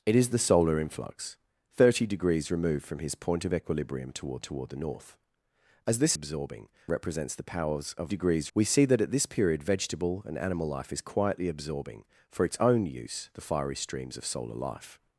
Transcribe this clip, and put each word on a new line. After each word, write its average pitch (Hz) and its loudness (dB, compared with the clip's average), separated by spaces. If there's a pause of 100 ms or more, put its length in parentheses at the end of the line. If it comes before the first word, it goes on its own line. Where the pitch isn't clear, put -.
It 107 4
is 123 6
the 120 2
solar 82 6
influx, - -8 (340)
thirty 120 6
degrees 87 0
removed 82 0
from 78 -10
his 76 -6
point 87 -2
of 90 0
equilibrium 69 -4
toward 65 -8
toward 65 -8
the 69 -8
North. - -10 (720)
As 117 0
this 156 4
absorbing 71 -6 (180)
represents 78 -2
the - -10
powers 76 -2
of 82 -4
degrees, 82 2
we 107 6
see 143 6
that 127 4
at 76 0
this 131 0
period 80 0
vegetable 90 -2
and 82 -6
animal 85 -2
life 69 -6
is 71 -6
quietly 98 0
absorbing, 71 -8 (240)
for - 0
its - -4
own 117 6
use, 62 -10
the - -14
fiery 69 -2
streams 64 -8
of 62 -12
solar 58 -6
life. 62 -10 (200)